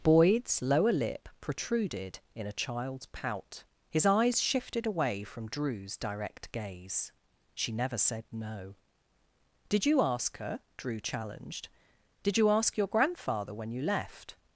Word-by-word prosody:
Boyd's 170 +10 +7
lower 145 - +5
lip - - -2
protruded 185 - -2
in 110 -3 -7
a - - -5
child's 130 +4 -4
pout. - - -7 0.3
His 155 +2 +3
eyes 225 +5 +6
shifted 245 -3 0
away 155 - 0
from 110 +2 -9
Drew's 115 -6 -3
direct 105 -3 -6
gaze. 95 -3 -4 0.4
"She - - -1
never 120 +2 -2
said 110 +1 +3
No" 110 -3 -8 0.9
"Did 210 -1 +3
you 295 -1 +6
ask 125 -3 0
her?" - - -5 0.2
Drew 115 -4 -5
challenged. 110 0 -6 0.5
"Did 200 0 +2
you 215 -1 +7
ask 220 +2 +4
your 205 -2 +3
grandfather 220 - +1
when 110 +1 -7
you 125 +2 -4
left?" 205 +8 -3
125 Hz, 140 wpm, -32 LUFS, -, 0.9 s, Boyd's